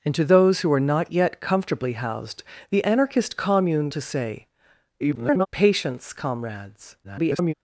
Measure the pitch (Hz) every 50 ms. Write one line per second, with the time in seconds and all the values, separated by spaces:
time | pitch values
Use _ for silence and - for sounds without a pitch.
0 | _ 160 139 - 156 143 185 185 185 190 190 - - 160 147 135 139 143 147 156
1 | 170 - 165 175 180 - - _ - - 190 190 185 - - 110 127 127 120 113
2 | 127 117 113 113 113 110 - - - - - - - _ 202 202 - 202 214 254
3 | 277 262 - 254 220 - - - - 196 202 196 190 175 160 151 147 147 - 156
4 | 131 - - 143 120 113 107 - - _ _ _ _ _ _ _ _ _ _ _
5 | - 147 147 - - 254 294 185 190 _ - - 202 208 190 - - 147 127 117
6 | - - - - - 139 123 117 117 113 104 101 101 101 104 _ - - - _
7 | _ 98 98 117 165 156 143 - 180 165 156 _